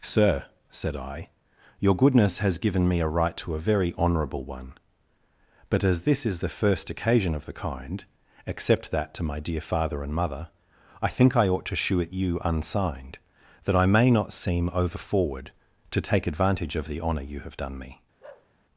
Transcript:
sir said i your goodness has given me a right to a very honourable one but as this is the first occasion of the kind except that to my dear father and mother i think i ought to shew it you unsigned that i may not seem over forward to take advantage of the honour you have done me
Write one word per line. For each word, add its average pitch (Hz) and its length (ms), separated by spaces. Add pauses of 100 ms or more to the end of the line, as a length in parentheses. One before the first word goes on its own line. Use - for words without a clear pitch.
sir 95 440 (260)
said 76 240
i 69 340 (500)
your 98 160
goodness 123 440
has 95 180
given 92 300
me 87 140
a 82 60
right 82 300
to - 160
a 78 60
very 95 380
honourable 78 460
one 65 300 (960)
but 98 160
as 90 160
this - 240
is 95 140
the 92 100
first - 400
occasion 107 440
of 76 120
the - 80
kind 73 500 (420)
except - 460
that 76 220
to - 100
my 73 160
dear 80 220
father 78 420
and 73 100
mother 80 360 (520)
i 104 60
think 127 300
i 107 100
ought 90 200
to 90 100
shew 92 240
it 85 120
you 92 320
unsigned 78 760 (460)
that 92 100
i 92 100
may 110 240
not 110 240
seem 87 400
over 90 240
forward 73 540 (400)
to 90 100
take - 240
advantage 90 500
of 76 120
the 78 120
honour 82 220
you 71 200
have 78 140
done 67 220
me 64 240 (760)